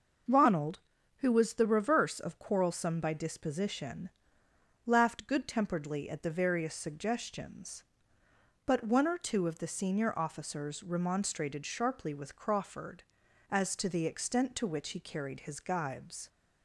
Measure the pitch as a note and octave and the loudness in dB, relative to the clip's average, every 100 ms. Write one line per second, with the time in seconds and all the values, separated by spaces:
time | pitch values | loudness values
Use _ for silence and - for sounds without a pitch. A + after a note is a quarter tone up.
0 | _ _ - C4+ C#4+ E3+ D3 - _ _ | _ _ 4 8 8 6 0 -6 _ _
1 | _ _ C4 A3+ A3+ - A3+ G#3+ G#3 D#4 | _ _ 4 6 4 4 4 4 4 4
2 | D#3 - - - - G3 F3 - F3 E3 | 4 -2 -8 -10 -2 2 2 0 -2 0
3 | D#3 D#3+ D#3+ - D#3+ D3 G3+ - C3+ - | -2 -2 -6 -4 -6 -2 -4 -4 -8 -8
4 | F3+ _ _ _ _ _ _ _ - A#3 | -12 _ _ _ _ _ _ _ 2 4
5 | A#3 - - C#4 - A#3 G#3 E3+ D3 D3 | 4 0 -2 -2 0 -2 0 -2 -2 -4
6 | C#3+ D#3 E3+ D#3+ F3+ F3 D#3 - E3 D3+ | -4 -4 -4 0 2 2 -2 -6 -8 -4
7 | G#3 A#3+ - - - - - - _ _ | -2 -2 -4 -10 -12 -12 -14 -14 _ _
8 | _ _ _ _ _ _ - B3+ G#3+ B3 | _ _ _ _ _ _ 0 0 4 4
9 | D#4 F4 - G#3 E3+ D#3+ E3 - F#3+ G3 | 4 0 0 2 2 -2 -8 -2 0 2
10 | A3+ - D#3+ - - D3+ D3 D3 - F3 | 2 0 -2 -4 -8 -6 -6 -8 -4 0
11 | F3+ F#3+ G3+ - D3 D3 D3 - A#3+ C4 | 0 0 -2 -2 -4 -4 -8 -2 -2 -2
12 | D#3+ C#3+ C#3+ - - G#3 F#3 - D#3 F3+ | -6 -6 -10 -8 -2 -2 -2 -10 -12 -14
13 | _ _ _ _ _ G3 F#3+ - F#3+ E3+ | _ _ _ _ _ 0 0 -2 -2 0
14 | D#3+ - - B3 C4 - G#3+ D3+ - F3+ | -2 -2 0 2 0 -2 -2 -2 -6 -10
15 | - D#3+ C#3 C3+ - C#3+ - F3+ D3 B2 | -8 -6 -6 -8 -10 -10 -4 -2 -2 -6
16 | C3+ - - _ _ _ | -12 -14 -14 _ _ _